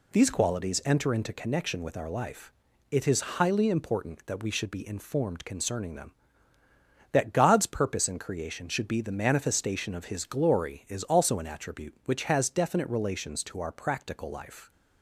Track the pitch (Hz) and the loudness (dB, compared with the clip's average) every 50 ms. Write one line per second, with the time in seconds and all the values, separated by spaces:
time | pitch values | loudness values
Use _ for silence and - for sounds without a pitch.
0 | _ _ - 202 247 - - - 110 87 90 90 90 95 92 - - 135 143 143 | _ _ 6 6 6 6 6 4 4 4 4 0 -2 -2 -2 0 2 2 2 4
1 | - 143 120 110 107 - - - - 113 131 170 - - - 90 82 80 - 90 | 4 2 0 0 0 -2 -8 -6 -4 -2 -2 -2 -2 -4 -6 -4 -6 -6 -6 -6
2 | 80 80 87 117 123 69 67 - - - _ _ _ _ _ _ _ _ - 139 | -6 -4 -4 -4 -6 -6 -10 -14 -18 -20 _ _ _ _ _ _ _ _ 0 2
3 | - 151 131 - - - - - 175 180 196 202 214 220 190 156 - - 117 - | 4 4 2 2 2 -4 0 2 2 4 4 4 4 4 4 2 0 0 -2 -2
4 | - 82 80 - _ - 98 98 110 110 - - 113 101 - 95 - 107 104 98 | -2 -6 -12 -12 _ -8 -6 -4 -4 -4 -2 -2 -4 -4 -4 -8 -6 -6 -8 -8
5 | - - - 147 123 101 87 85 - - 101 90 - - 120 117 104 85 78 69 | -8 -4 -2 -2 -2 -2 -4 -8 -8 -8 -6 -4 -2 -2 -2 -4 -4 -6 -8 -10
6 | - - _ _ _ _ _ _ _ _ _ _ _ _ _ _ _ _ _ _ | -12 -16 _ _ _ _ _ _ _ _ _ _ _ _ _ _ _ _ _ _
7 | - _ - 139 - 110 - 131 127 165 220 220 - - - - 143 - - 98 | -14 _ 4 4 4 4 4 6 8 8 8 6 4 0 0 -2 0 0 0 -2
8 | - - 92 82 - - 98 85 80 80 - - 90 82 - - 110 104 113 117 | -2 -2 -4 -6 -6 -6 -6 -6 -6 -6 -8 -10 -8 -6 -4 -4 -2 0 -2 -2
9 | 110 110 98 98 104 120 139 143 - 139 - - - 104 98 - - 107 92 87 | -2 -2 -4 0 2 2 2 2 2 0 -2 0 0 -2 -4 -2 -4 -6 -6 -8
10 | - - 101 87 - _ - 131 160 170 131 92 82 71 69 - - - 98 95 | -6 -8 -8 -8 -8 _ -2 2 4 4 4 4 2 -2 -6 -12 -12 -10 -8 -8
11 | 95 - 156 175 165 - 117 90 80 80 76 - - - - - 78 - - _ | -2 2 4 4 4 4 0 -2 -2 -6 -8 -10 -10 -12 -10 -10 -12 -12 -14 _
12 | _ - 131 131 - - 156 139 127 - _ 175 170 - - 180 147 - 117 113 | _ -4 -2 -2 0 0 2 2 2 0 _ 0 -2 0 0 -2 -2 0 -2 -2
13 | 104 101 95 - - 78 76 - - - - 95 85 80 - - - 151 139 - | 0 -2 -2 -4 -6 -8 -8 -8 -8 -8 -8 -6 -6 -6 -8 -4 -4 -4 -4 -4
14 | _ - - - - 76 73 73 - - - - - - _ _ _ _ _ _ | _ -12 -10 -8 -8 -8 -8 -10 -10 -12 -16 -20 -20 -20 _ _ _ _ _ _